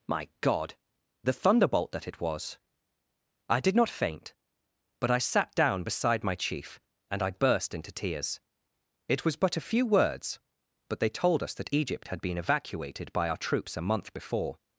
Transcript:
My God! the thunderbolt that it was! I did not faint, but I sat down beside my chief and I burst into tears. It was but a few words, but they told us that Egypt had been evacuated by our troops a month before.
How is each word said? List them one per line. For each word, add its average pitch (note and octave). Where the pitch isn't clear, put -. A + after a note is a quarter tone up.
My D#2
God! E2+
the B2+
thunderbolt F3+
that -
it -
was! D#2+
I A#2
did F#3
not A#3
faint, -
but A#2+
I B2
sat -
down A2+
beside A#2
my G2
chief -
and G2
I F#2+
burst A#2
into E2
tears. D#2+
It -
was D#3
but F#3
a D3+
few B3
words, A#2
but -
they A2+
told F3
us -
that -
Egypt C#3+
had E2+
been F2+
evacuated E2+
by E2+
our D#2+
troops -
a E2+
month G2
before. E2